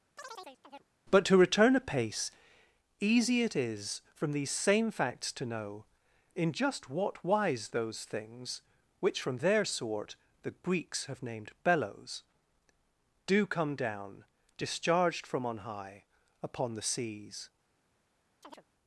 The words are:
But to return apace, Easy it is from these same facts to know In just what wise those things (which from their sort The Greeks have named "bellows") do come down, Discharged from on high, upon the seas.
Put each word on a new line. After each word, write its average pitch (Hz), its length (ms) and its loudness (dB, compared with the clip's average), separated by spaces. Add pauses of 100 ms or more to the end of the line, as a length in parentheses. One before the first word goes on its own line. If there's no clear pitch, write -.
(1080)
But 190 160 8
to 190 120 8
return 208 380 8
apace, - 560 -2 (680)
Easy 233 440 4
it 220 120 -2
is 110 460 -2 (120)
from 151 180 -2
these 143 180 -2
same 214 400 2
facts - 440 -4
to 135 120 -6
know 107 400 -8 (500)
In 165 160 2
just 254 380 -4
what 170 340 -4
wise 170 460 2
those 113 340 -4
things 117 560 -10 (400)
(which - 220 -2
from 127 180 -2
their 190 280 2
sort 107 500 -4 (260)
The 123 100 -6
Greeks - 540 -4
have 135 160 -10
named 113 300 -10 (120)
"bellows") 139 600 0 (1040)
do 202 180 6
come 151 300 -2
down, 104 480 -6 (340)
Discharged 170 720 0
from 127 180 -2
on 113 140 -4
high, 101 460 -10 (360)
upon 123 320 -4
the 104 80 -6
seas. 107 680 -6 (1400)